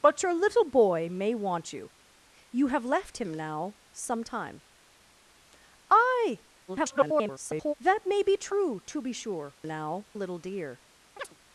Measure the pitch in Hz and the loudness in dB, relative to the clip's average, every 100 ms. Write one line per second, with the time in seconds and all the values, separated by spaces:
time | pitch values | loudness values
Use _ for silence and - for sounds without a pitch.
0 | 294 311 370 339 403 480 349 262 208 170 | 4 4 0 2 4 4 4 6 4 4
1 | 170 180 202 233 196 170 - 131 - _ | -2 -2 -2 -2 -2 -4 -6 -12 -14 _
2 | _ _ _ - _ 240 277 262 240 302 | _ _ _ -20 _ 0 2 2 0 -2
3 | - - 202 156 156 151 180 - _ - | -2 -8 -6 -4 -6 -4 -6 -8 _ -12
4 | - 233 226 226 160 - _ _ _ _ | -4 -4 -4 -6 -8 -12 _ _ _ _
5 | _ _ _ _ _ - - - _ 415 | _ _ _ _ _ -20 -20 -20 _ 6
6 | 494 508 427 214 - _ - 190 311 285 | 6 4 0 -2 -12 _ -10 -4 -2 2
7 | 277 - 208 135 - 156 302 294 277 403 | 2 2 0 -6 -6 -4 -4 0 2 2
8 | 370 403 392 392 - 403 370 196 - 302 | 2 2 2 2 0 0 0 -2 -8 -8
9 | 254 226 220 175 143 - 156 156 151 180 | -6 -6 -6 -6 -8 -12 -8 -6 -4 -6
10 | 208 214 190 175 180 196 147 123 _ _ | -8 -8 -6 -6 -6 -6 -8 -10 _ _
11 | _ - - - _ | _ -16 -16 -16 _